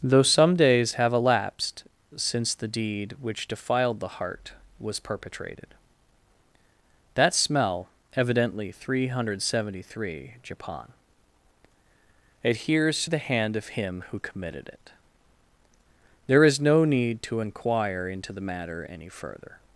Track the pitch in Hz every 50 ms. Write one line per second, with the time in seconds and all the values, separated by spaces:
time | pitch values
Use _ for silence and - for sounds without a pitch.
0 | - 127 131 135 135 - - - 156 170 180 170 160 135 123 120 120 110 - -
1 | 120 117 120 120 120 127 120 104 101 101 _ - - - - - - - _ _
2 | _ _ - 160 - - - 120 117 113 - - 117 107 110 117 110 107 104 101
3 | 101 101 - 139 135 113 107 - - - 110 - - - 123 123 127 123 113 90
4 | 92 92 - - 92 90 92 - - - - - - - _ - 110 107 101 -
5 | _ - 107 98 - - - - 92 - - - - _ - _ _ _ _ _
6 | _ _ _ _ _ _ _ _ _ _ _ _ _ _ _ _ _ _ _ _
7 | _ _ _ 127 143 180 - - - - 151 143 123 98 90 87 95 _ _ _
8 | _ _ - 131 123 120 120 120 120 113 - 107 104 92 - - - - 131 131
9 | 131 127 127 127 120 110 101 98 - - - 117 104 104 98 92 92 - - 113
10 | 110 92 80 73 67 - 117 - - - - _ - - 85 67 58 - - _
11 | _ _ _ _ _ _ _ _ _ _ _ _ _ _ _ _ _ _ _ _
12 | _ _ _ _ _ _ _ _ - 120 120 - - - 156 156 156 160 151 -
13 | - - 165 147 - - 131 113 110 110 110 110 - - - 117 104 92 90 90
14 | 87 - - 101 - - - 95 92 82 76 69 - - - _ _ - - _
15 | _ _ _ _ _ _ _ _ _ _ _ _ _ _ _ _ _ _ _ _
16 | _ _ _ _ _ - 131 143 156 151 135 139 143 147 151 160 160 156 143 127
17 | 120 117 113 110 - - 117 113 110 104 - - - 120 117 113 107 101 92 92
18 | 90 92 95 95 90 - 98 98 95 98 90 87 87 85 82 85 78 - 87 80
19 | 80 90 - - - 65 50 - - - - - _ _ _